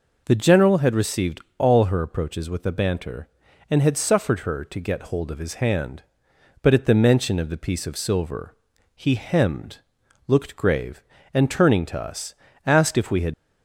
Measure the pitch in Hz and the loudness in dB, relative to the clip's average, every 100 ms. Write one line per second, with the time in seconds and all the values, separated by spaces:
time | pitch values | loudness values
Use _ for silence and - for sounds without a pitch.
0 | _ _ - 117 165 185 196 190 139 110 | _ _ 0 2 6 6 6 4 2 0
1 | 107 - 90 78 - _ 127 120 101 95 | -2 -2 -4 -6 -18 _ 4 4 4 0
2 | 82 - 78 - 82 90 95 87 95 87 | -4 -6 -6 -6 -8 -6 -6 -2 -4 -4
3 | 71 62 76 _ _ _ _ 147 147 143 | -8 -14 -16 _ _ _ _ 0 2 0
4 | - 214 - 113 - 73 71 98 87 90 | 0 0 0 -4 -4 -8 -8 -8 -6 -6
5 | - 87 80 73 82 - 120 95 65 67 | -6 -6 -6 -8 -10 -4 -2 -2 -4 -12
6 | _ _ _ _ _ _ 139 131 - 107 | _ _ _ _ _ _ 2 4 4 4
7 | 120 127 - 92 80 80 - 90 - 76 | 6 4 0 -4 -4 -6 -6 -6 -6 -8
8 | - 95 80 57 50 _ _ _ _ _ | -4 -4 -4 -10 -12 _ _ _ _ _
9 | 143 123 - 175 104 67 - - _ _ | -2 -2 0 0 0 -2 -12 -20 _ _
10 | _ _ - 139 - - 98 71 62 - | _ _ 0 0 0 -2 0 0 -4 -14
11 | _ _ _ 131 135 - 175 98 82 73 | _ _ _ 0 0 4 4 4 0 -8
12 | 55 - - _ _ _ - 151 151 123 | -10 -12 -16 _ _ _ 2 2 4 -2
13 | - 92 85 78 _ _ | -2 -2 -2 -6 _ _